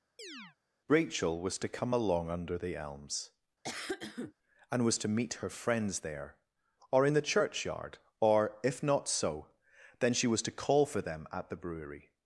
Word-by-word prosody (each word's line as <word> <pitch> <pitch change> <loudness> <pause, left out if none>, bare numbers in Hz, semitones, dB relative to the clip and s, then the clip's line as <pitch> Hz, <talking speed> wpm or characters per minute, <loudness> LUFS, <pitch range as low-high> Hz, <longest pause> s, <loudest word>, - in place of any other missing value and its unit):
Rachel 150 - +3
was 95 0 -2
to - - -4
come 125 0 -1
along 85 -8 +1
under 85 0 -4
the 90 0 -5
elms, 70 -1 -6 1.4
and 120 -1 +1
was 115 0 +5
to 110 -2 -3
meet 110 +2 0
her 95 - -6
friends 105 -2 -1
there, 75 -2 -9 0.5
or 130 +1 +6
in 145 - +4
the 150 - +5
churchyard, 145 0 0 0.2
or, 105 -1 +5
if 130 +5 0
not 140 -1 +2
so, 75 0 0 0.5
then 125 -1 +4
she 125 - +3
was 115 -3 +3
to - - -3
call 145 +1 +4
for 145 - -2
them 80 -3 -8
at - - -8
the - - -5
brewery. 75 -4 -11
105 Hz, 160 wpm, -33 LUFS, 80-125 Hz, 1.4 s, or